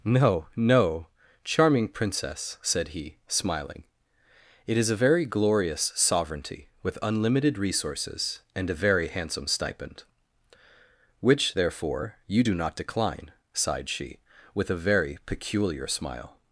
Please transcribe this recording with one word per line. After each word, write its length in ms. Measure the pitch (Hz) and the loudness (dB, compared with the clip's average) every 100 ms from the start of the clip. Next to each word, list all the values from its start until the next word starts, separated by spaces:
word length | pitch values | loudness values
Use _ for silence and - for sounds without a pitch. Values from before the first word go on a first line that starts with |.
"No, 440 | 107 127 131 87 - | 4 4 4 2 -4
no, 520 | - 117 127 92 80 82 _ _ _ | 0 4 6 4 -2 -10 _ _ _
charming 440 | - - 160 135 107 | -2 4 6 4 0
Princess," 680 | - 107 - - - - - | -2 -4 -2 -6 -8 -10 -6
said 280 | - 90 78 | -2 -2 -2
he, 280 | 80 76 _ _ | -8 -12 _ _
smiling; 560 | - 95 80 71 - - _ _ _ _ _ _ _ | -2 -2 -4 -6 -14 -20 _ _ _ _ _ _ _
"it 120 | - 113 | -2 0
is 120 | 110 | 2
a 60 | |
very 300 | 107 127 170 | 4 4 4
glorious 680 | 139 104 104 107 87 76 - | 2 2 4 4 0 -2 -4
sovereignty, 760 | - - 87 80 76 - - - _ | 2 2 2 0 -8 -10 -14 -16 _
with 160 | 95 - | -8 -4
unlimited 540 | 107 110 110 135 147 98 | -4 0 2 2 2 0
resources 840 | 98 - 76 71 - - - - _ | -2 -2 -4 -6 -8 -6 -6 -6 _
and 140 | - 92 | -6 -4
a 40 | |
very 360 | 82 101 95 80 | 0 2 2 0
handsome 380 | 92 80 - - | -6 -6 -6 -4
stipend." 560 | - - - 69 - - _ _ _ _ - _ _ _ _ _ _ | -2 -4 -6 -14 -14 -20 _ _ _ _ -20 _ _ _ _ _ _
"Which, 360 | 113 143 - | 2 4 2
therefore, 600 | 95 87 - 78 65 107 - - | 0 0 0 -6 -4 -6 -12 -2
you 160 | 104 | 2
do 120 | 117 | 2
not 220 | 87 82 - | 2 -2 -4
decline," 560 | 85 110 107 69 76 _ _ | -6 -2 -2 -4 -16 _ _
sighed 360 | - - 67 69 | -4 -2 -2 -6
she, 300 | - 67 - _ - - | -8 -8 -12 _ -20 -8
with 160 | 101 92 | -4 -2
a 60 | 87 | 0
very 420 | 87 101 73 73 - | 2 2 2 -6 -8
peculiar 600 | - - 104 101 71 67 | -8 -2 0 0 -2 -6
smile. 500 | - 76 62 - _ _ | -6 -6 -8 -14 _ _